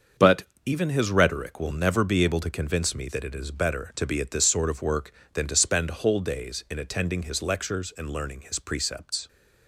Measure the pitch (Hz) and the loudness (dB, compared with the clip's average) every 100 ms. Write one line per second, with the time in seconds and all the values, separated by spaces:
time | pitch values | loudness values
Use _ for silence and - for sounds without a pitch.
0 | _ _ 95 92 - _ - 151 175 139 | _ _ 6 6 -2 _ -4 -2 0 0
1 | 107 95 85 73 60 - 78 73 90 95 | 2 6 6 4 -8 -6 -6 2 2 2
2 | 101 95 87 82 80 - 76 87 85 71 | 2 4 4 2 -2 -4 -2 0 -2 -4
3 | 64 - 67 69 69 69 85 69 - - | -6 -6 -6 -8 -8 -2 -2 -2 -8 -4
4 | 67 73 69 76 - 87 80 73 80 76 | -2 -2 -2 2 2 2 0 0 0 -2
5 | - - _ - 73 - - 90 82 80 | -4 -20 _ -6 0 2 2 2 0 0
6 | 113 104 87 67 64 - - 73 71 95 | 0 2 -2 -6 -6 -12 -10 -10 -6 -4
7 | 90 90 80 - 82 98 - 95 90 - | -2 -2 -4 -4 -2 -2 -2 -4 -6 -8
8 | 78 76 73 67 - - - 71 - 62 | -6 -6 -6 -10 -10 -10 -6 -4 -4 -6
9 | - - - _ _ _ | -8 -10 -10 _ _ _